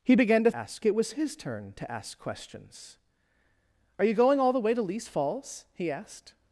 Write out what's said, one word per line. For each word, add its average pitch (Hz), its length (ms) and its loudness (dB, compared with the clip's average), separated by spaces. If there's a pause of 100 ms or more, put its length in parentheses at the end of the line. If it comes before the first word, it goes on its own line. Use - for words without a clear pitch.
He 254 120 6
began 226 280 4
to 226 120 6
ask - 300 -10
it 208 100 4
was 226 180 0
his 294 240 -4
turn 104 380 -10
to - 160 -12
ask - 280 -10
questions. - 800 -14 (1000)
"Are 202 60 4
you 220 80 2
going 254 260 4
all 254 140 4
the 262 60 0
way 220 140 2
to 240 80 0
Lee's 196 240 -4
Falls?" 165 680 -4
he 165 180 -4
asked. - 400 -12 (200)